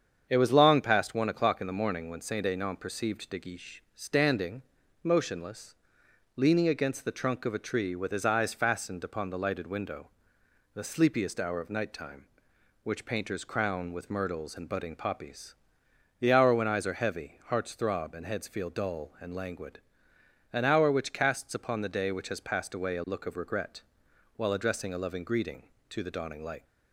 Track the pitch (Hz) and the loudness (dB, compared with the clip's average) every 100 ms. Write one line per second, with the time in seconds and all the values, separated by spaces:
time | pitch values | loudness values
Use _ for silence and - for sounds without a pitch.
0 | _ _ _ 127 123 139 151 147 117 107 | _ _ _ 4 8 10 10 8 6 2
1 | - 113 107 95 113 - 92 95 107 87 | 4 -2 -2 2 2 2 -4 -2 -2 -2
2 | 82 85 - 110 98 92 98 90 - - | -6 -10 -6 -2 -2 -2 -4 -6 -10 -4
3 | 113 98 - 95 90 87 - - _ - | -4 -4 -8 -10 -10 -14 -16 -20 _ -18
4 | - 143 147 120 87 120 - _ _ _ | 0 4 4 2 -2 -6 -16 _ _ _
5 | 165 170 - 87 87 110 - _ _ _ | 2 2 2 -6 -8 -12 -18 _ _ _
6 | _ _ _ - 139 170 170 147 135 131 | _ _ _ 2 4 6 4 2 0 -2
7 | - - 131 123 127 107 - 123 95 90 | -8 -2 -2 -2 -2 -4 -2 -2 0 -2
8 | 95 104 110 110 107 - 117 110 - 90 | -2 0 2 2 0 2 0 0 -4 -8
9 | 90 110 95 92 98 92 82 101 95 73 | -6 -6 -4 -2 -2 -2 -4 -6 -4 -8
10 | 76 _ _ _ _ _ _ - - - | -14 _ _ _ _ _ _ -10 -8 4
11 | 156 120 92 - 90 87 80 98 87 - | 4 4 -2 -2 -2 -2 -2 -4 -4 -8
12 | 76 69 - _ _ _ _ _ - 107 | -12 -14 -20 _ _ _ _ _ -6 -6
13 | - 110 - 95 - 120 107 92 87 87 | -2 -4 -2 -6 -4 0 0 0 -4 -8
14 | - 101 95 82 76 - 82 95 82 78 | -4 -2 -2 -4 -6 -10 -6 -6 -6 -6
15 | 107 92 69 - - _ _ _ _ _ | -6 -6 -10 -16 -20 _ _ _ _ _
16 | _ _ 123 131 127 117 110 104 95 90 | _ _ 4 8 8 6 2 0 -2 0
17 | 113 85 71 - - 120 - - 113 92 | -2 -2 -10 -16 -2 -2 -2 -4 0 0
18 | 78 82 82 104 - 107 87 95 98 82 | -4 -10 -6 -6 -6 -6 -4 -4 -4 -4
19 | 73 - 87 90 92 82 71 - _ _ | -10 -12 -10 -6 -8 -8 -12 -14 _ _
20 | _ _ _ _ _ 120 127 156 151 135 | _ _ _ _ _ 0 4 6 6 4
21 | - - 135 127 - - - 113 101 98 | 0 2 2 2 -6 -8 -4 -2 -2 0
22 | 98 95 - 95 - 98 - 95 92 90 | 0 -2 -4 -8 -2 -4 -4 -4 -2 -2
23 | 87 95 92 90 85 104 - - _ _ | -4 -4 -6 -8 -4 -4 -4 -12 _ _
24 | _ _ _ - 110 98 113 - 98 90 | _ _ _ -4 0 2 0 -2 -4 -4
25 | 92 90 85 117 95 65 _ _ _ - | -4 -6 -2 -2 -2 -10 _ _ _ -8
26 | 87 90 80 76 80 78 _ _ _ | -6 -6 -8 -8 -10 -10 _ _ _